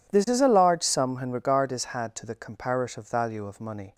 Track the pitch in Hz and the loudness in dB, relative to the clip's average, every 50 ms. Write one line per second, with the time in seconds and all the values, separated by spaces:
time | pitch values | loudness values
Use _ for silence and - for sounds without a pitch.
0 | _ _ - 202 196 240 247 247 277 262 226 190 185 175 175 170 - - - 151 | _ _ 2 2 2 4 2 4 4 6 6 6 6 6 4 2 0 -2 0 0
1 | 131 127 131 127 131 127 123 123 - 135 135 135 139 131 131 120 - - - 123 | 0 0 -2 -6 -6 -6 -6 -2 0 2 2 2 2 0 -4 -8 -6 -6 -6 -6
2 | 117 113 _ - - 110 113 _ - - 110 - - 127 127 127 127 117 - 120 | -6 -6 _ -12 -12 -12 -12 _ -12 -16 -14 -8 -4 -2 -2 -2 -2 -4 -6 -14
3 | 107 - - 120 117 113 110 107 104 101 98 _ 113 110 107 104 98 98 _ | -10 -4 -2 -2 -2 -2 -4 -8 -8 -10 -12 _ -10 -10 -10 -10 -12 -14 _